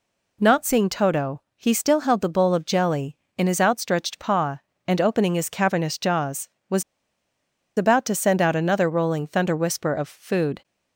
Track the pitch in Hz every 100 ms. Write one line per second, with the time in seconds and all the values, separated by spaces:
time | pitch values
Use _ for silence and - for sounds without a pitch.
0 | _ _ _ _ 208 269 - 247 196 -
1 | 196 165 139 147 _ _ 233 226 - 302
2 | 269 233 185 165 185 175 160 185 180 147
3 | 139 - _ - 180 180 190 233 - 175
4 | - - - 190 147 139 _ _ - 180
5 | 190 226 190 175 165 - 190 185 160 -
6 | 185 170 143 139 - _ _ 190 - _
7 | _ _ _ _ _ _ _ - 196 254
8 | 254 190 202 190 170 160 170 196 170 165
9 | 165 156 151 185 180 156 170 - 160 143
10 | 143 - - 185 151 139 _ _ _